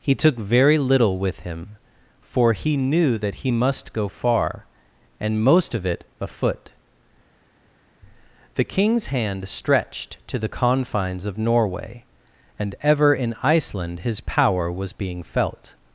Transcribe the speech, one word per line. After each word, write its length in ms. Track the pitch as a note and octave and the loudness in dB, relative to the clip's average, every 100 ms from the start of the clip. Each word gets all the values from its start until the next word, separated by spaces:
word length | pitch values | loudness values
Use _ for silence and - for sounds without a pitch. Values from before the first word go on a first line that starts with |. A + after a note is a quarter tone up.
He 140 | - | 0
took 220 | C3 D#3 A#2+ | 2 2 0
very 400 | G2+ A#2+ C#3+ D#3 | 0 4 4 4
little 420 | C3 C3 A2 F#2 | 2 4 2 2
with 220 | F#2+ - | -2 -4
him, 360 | F2 E2 G2 G#2 _ _ _ _ | -8 -8 -10 -16 _ _ _ _
for 320 | _ B2+ A#2 | _ 2 2
he 220 | A2 D#3 | 2 0
knew 420 | C#3+ C3 D#3+ D#3 A2+ | 0 2 2 2 0
that 180 | G#2 | -2
he 160 | - C3 | -2 -2
must 420 | A#2+ B2+ C3+ - | 2 0 -2 -6
go 160 | A2+ G#2 | -4 -4
far, 580 | - B2 A2+ D#2+ - - _ _ _ _ _ | -2 0 2 0 -4 -16 _ _ _ _ _
and 240 | G#2+ A2 | -2 2
most 300 | A2+ F3 - | 4 4 2
of 120 | G#2 F2+ | -2 -2
it 200 | E2+ - _ | -4 -6 _
afoot. 500 | G2+ - A#2 - - _ _ _ _ _ _ _ _ _ _ _ _ _ - - - _ _ | -10 -2 -2 -2 -12 _ _ _ _ _ _ _ _ _ _ _ _ _ -20 -20 -20 _ _
The 100 | - | -2
king's 420 | - - G#3 A#3 - | -2 2 2 0 0
hand 400 | C3+ G#2+ G2 F#2+ | -2 -2 -4 -6
stretched 720 | - - C3 - - - - - | -6 2 0 0 -12 -12 -14 -8
to 120 | A#2 | -4
the 100 | G#2+ | -4
confines 800 | - B2 C3 B2 G#2+ F#2 F#2 G2+ | 0 0 0 0 -2 -2 -4 -6
of 120 | G2+ | -2
Norway, 680 | A2+ A#2 G#2 F2+ F2 A2+ _ _ _ _ _ - | 0 2 0 -4 -10 -16 _ _ _ _ _ -6
and 160 | G#2 - | -6 -2
ever 320 | D3 D3 D3 | 0 4 4
in 200 | C3 A#2 A2+ | 2 -2 0
Iceland 580 | C3 E3 - G2 E2+ F2 | 2 2 0 -4 -6 -4
his 200 | G#2 G#2+ | -4 -4
power 500 | - - B2 F#2 E2+ | -4 0 2 2 -2
was 220 | F2 F#2+ | -2 -6
being 300 | - F#2+ F2+ | -6 -6 -6
felt. 520 | E2+ B2+ G2+ - - - _ | -4 -2 -2 -4 -20 -20 _